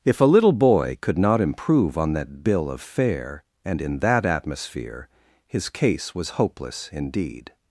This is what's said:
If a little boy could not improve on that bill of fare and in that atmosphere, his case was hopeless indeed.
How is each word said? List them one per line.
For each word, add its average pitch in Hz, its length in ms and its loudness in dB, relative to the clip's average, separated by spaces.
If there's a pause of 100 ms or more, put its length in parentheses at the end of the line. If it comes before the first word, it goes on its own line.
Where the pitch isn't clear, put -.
If 123 160 2
a 135 60 8
little 196 280 6
boy 98 460 4
could 82 200 -2
not 107 220 4
improve 87 540 0
on 78 180 0
that 71 300 -6
bill 80 280 0
of 65 100 -10
fare 73 640 -4 (200)
and 87 160 -4
in 71 200 -4
that 113 260 2
atmosphere, 67 840 -6 (360)
his - 240 -6
case - 460 -2
was 87 260 -6
hopeless - 500 -6
indeed. 69 600 -8 (200)